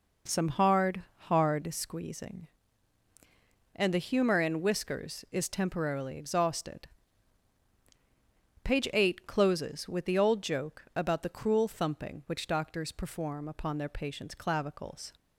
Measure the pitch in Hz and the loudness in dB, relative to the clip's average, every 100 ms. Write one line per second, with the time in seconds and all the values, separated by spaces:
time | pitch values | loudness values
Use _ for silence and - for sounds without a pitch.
0 | _ _ - - 165 143 196 190 190 185 | _ _ -4 0 0 4 6 6 4 -2
1 | - _ - 165 156 151 160 - - 165 | -12 _ 2 4 6 2 -2 -6 -8 -8
2 | 165 165 - 185 165 _ _ _ _ _ | -8 -10 -10 -12 -16 _ _ _ _ _
3 | _ - _ _ _ _ _ - 190 175 | _ -20 _ _ _ _ _ 0 2 2
4 | - 254 247 190 160 160 190 214 - 143 | 2 2 4 4 4 2 2 0 -4 -6
5 | 151 - - 190 - - 185 175 151 139 | -6 -12 -4 -4 -2 0 -2 0 -2 -2
6 | 131 - - 180 170 - - - - _ | -6 -8 -2 2 2 0 -8 -14 -18 _
7 | _ _ _ _ _ _ _ _ _ _ | _ _ _ _ _ _ _ _ _ _
8 | _ _ _ _ _ _ - 269 - 214 | _ _ _ _ _ _ 0 2 2 2
9 | 190 175 - - 196 175 143 151 - 175 | 2 0 -4 4 4 4 -2 -8 -6 -4
10 | 175 185 208 220 185 143 151 - - - | 0 4 4 2 0 -2 -4 -12 -6 -4
11 | 175 165 175 - 220 220 226 - 160 151 | 0 0 -2 -4 2 2 2 0 -4 -2
12 | - - - 170 - 156 156 165 156 - | -8 -10 -8 -8 -2 -2 -2 -6 -8 -8
13 | 180 - 156 147 147 156 160 147 147 - | -8 -6 -6 -6 -8 -4 -4 -2 -4 -4
14 | 147 - - - - 160 156 - - - | -6 -8 -12 -6 -2 -2 -2 -8 -12 -12
15 | - _ _ | -16 _ _